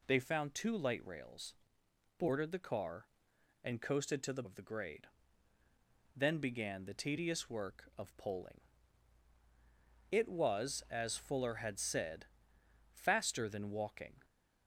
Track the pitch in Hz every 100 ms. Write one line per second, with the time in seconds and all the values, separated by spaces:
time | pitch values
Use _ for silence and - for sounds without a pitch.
0 | - 131 - 160 147 - 220 220 135 110
1 | 92 80 60 62 - - _ _ _ _
2 | _ _ 170 135 156 180 - 113 85 87
3 | - _ _ _ _ _ - 120 - 143
4 | 139 139 - 131 113 98 95 110 92 76
5 | - _ _ _ _ _ _ _ _ _
6 | _ 123 139 165 135 120 104 98 95 98
7 | 143 151 170 165 - 117 95 - - -
8 | 98 - 107 92 - - - _ - _
9 | - - - - - - - - - -
10 | - 208 233 175 143 101 135 - - 117
11 | 117 - - 139 123 113 110 98 - 135
12 | 82 78 - - _ - _ - - -
13 | - 220 - - 110 104 104 104 104 -
14 | - - - _ _ _